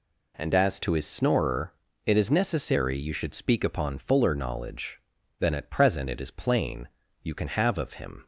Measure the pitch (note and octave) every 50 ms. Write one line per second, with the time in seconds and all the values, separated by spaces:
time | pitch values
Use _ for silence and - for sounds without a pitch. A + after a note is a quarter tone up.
0 | _ _ _ _ _ _ _ - D2+ D#2+ F2 F#2 F#2+ G2 G2 - - - E2+ D#2+
1 | D2 - - - B2+ D3 D#3 A2+ D#2+ C2+ B1 C2 D2+ - _ _ _ _ _ _
2 | _ - G#2 G#2+ G2+ - C#3+ F3 F#3+ - - D3+ - - C3+ C#3 C3 C2 C2+ -
3 | C#2+ D2+ D#2+ - - D2+ - - - - A#2+ A2 - F#2 - - D#2 C#2+ C#2 C2+
4 | - - C3+ C#3 B2 F2+ D2+ C#2 C2+ B1 A#1 A#1 A#1+ A1 G#1+ A1 - - - _
5 | _ _ _ _ _ _ _ _ F2+ E2+ D2+ C#2 - _ - - C#3+ B2+ F2 D2+
6 | C2+ C2 B1 - C2 C2 _ - - A#2+ B2 A#2 D#2 A#1 A1+ A1+ A#1+ - _ _
7 | _ _ _ _ _ D#2+ D2+ - E2+ D2+ - A2 A2 A#2+ G2+ F2+ C2+ - - -
8 | - G1+ G1+ - -